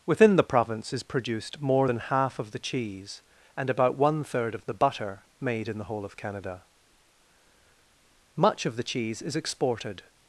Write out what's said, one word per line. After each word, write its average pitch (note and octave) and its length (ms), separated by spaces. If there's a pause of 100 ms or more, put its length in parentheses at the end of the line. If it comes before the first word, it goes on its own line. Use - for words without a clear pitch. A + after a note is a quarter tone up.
Within G3+ 300
the D#3 80
province A2+ 520
is A#2+ 100
produced A#2+ 580
more C3+ 280
than B2 120
half C3+ 420
of A2 120
the - 80
cheese G2+ 600 (360)
and C3+ 120
about C3 280
one D3+ 260
third A#2 300
of G#2+ 120
the A#2 80
butter G2+ 460 (200)
made A2+ 300
in G#2+ 80
the G#2 80
whole G#2+ 200
of - 120
Canada. F#2+ 440 (1700)
Much G#3 300
of C3 100
the A#2 80
cheese A2+ 380
is - 140
exported. A#2+ 680 (260)